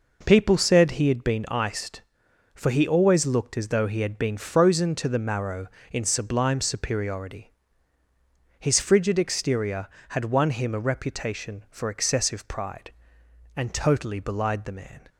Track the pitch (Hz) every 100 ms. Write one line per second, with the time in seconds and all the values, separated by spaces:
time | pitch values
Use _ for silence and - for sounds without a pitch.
0 | _ _ - 214 208 185 - 175 165 139
1 | 143 123 120 110 107 120 107 - - -
2 | _ _ _ _ _ - 135 127 147 165
3 | 190 180 139 123 - - 104 113 107 110
4 | 107 107 113 107 - 165 180 165 175 156
5 | 139 123 110 104 98 92 95 - - 123
6 | 110 - 104 120 131 135 - 113 - 110
7 | 101 95 95 98 - _ _ _ _ _
8 | _ _ _ _ _ _ 147 - - 202
9 | 185 185 175 - - 120 104 98 95 -
10 | - 131 117 131 151 117 123 110 120 127
11 | 135 - 113 101 - 101 - - 110 104
12 | - 127 - 104 - - 98 - - -
13 | _ - _ - - - 123 - 151 143
14 | 117 101 101 101 107 107 104 95 95 -
15 | -